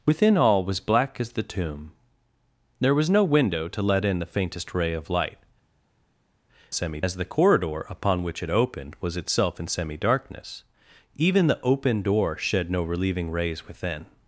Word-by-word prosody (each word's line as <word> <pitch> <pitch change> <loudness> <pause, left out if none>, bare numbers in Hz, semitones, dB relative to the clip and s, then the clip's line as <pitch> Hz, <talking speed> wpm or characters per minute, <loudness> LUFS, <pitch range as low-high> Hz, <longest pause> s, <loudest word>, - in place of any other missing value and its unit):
Within 205 +8 +5
all 100 - +5
was 95 -1 -2
black 120 +6 +1
as 120 -1 -4
the 110 - -2
tomb. 75 -6 -7 0.9
There 135 +2 +4
was 155 +3 +2
no 205 +2 +6
window 125 - +2
to 105 - -6
let 100 -1 +2
in 100 -3 +1
the 85 - -4
faintest 90 -3 -5
ray 85 -2 0
of 80 -2 -7
light, - - -1 1.4
semi 80 -3 -3
as 95 -1 -1
the 90 0 -4
corridor 90 - +2
upon 95 -2 -1
which 85 +1 -6
it 85 - -5
opened 85 - -1
was 85 -1 -4
itself 90 -1 0
in 85 - -8
semi 80 -3 -3
darkness, - - -2 0.5
even 180 +3 +4
the 150 - +2
open 130 -4 +1
door 105 +1 +1
shed 90 -4 -1
no 90 -1 -1
relieving 85 0 -2
rays 85 -1 -3
within. - - -7
95 Hz, 170 wpm, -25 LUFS, 85-125 Hz, 1.4 s, no